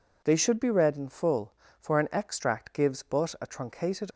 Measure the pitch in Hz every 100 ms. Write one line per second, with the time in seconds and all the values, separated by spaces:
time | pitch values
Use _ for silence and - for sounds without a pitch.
0 | _ _ - 160 - 226 247 202 156 143
1 | 135 - 170 131 107 _ - _ - 151
2 | 151 190 - - 135 110 - - 143 131
3 | - 139 165 - - - 123 - 175 190
4 | 196